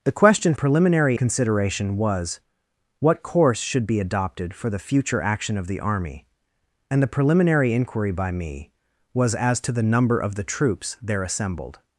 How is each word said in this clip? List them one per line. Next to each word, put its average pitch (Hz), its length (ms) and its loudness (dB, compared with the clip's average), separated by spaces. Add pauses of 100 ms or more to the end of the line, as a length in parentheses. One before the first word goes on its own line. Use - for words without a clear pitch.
The 135 80 0
question 202 420 4
preliminary 151 640 2
consideration 104 840 0
was, 98 420 -2 (600)
What 160 240 2
course 143 360 2
should 120 280 -2
be 107 120 0
adopted 95 540 -4
for - 160 -6
the 101 100 -4
future 131 420 0
action 104 360 -2
of 92 100 -6
the 95 120 -6
army? 87 460 -4 (680)
and 139 100 2
the 135 60 2
preliminary 151 680 2
inquiry 113 380 -2
by 92 200 -4
me 78 400 -8 (420)
was 123 200 2
as 120 280 0
to - 100 -6
the 117 120 0
number 117 360 2
of 101 160 -4
the 101 80 -6
troops - 580 -2
there 104 220 -4
assembled. 90 560 -6 (200)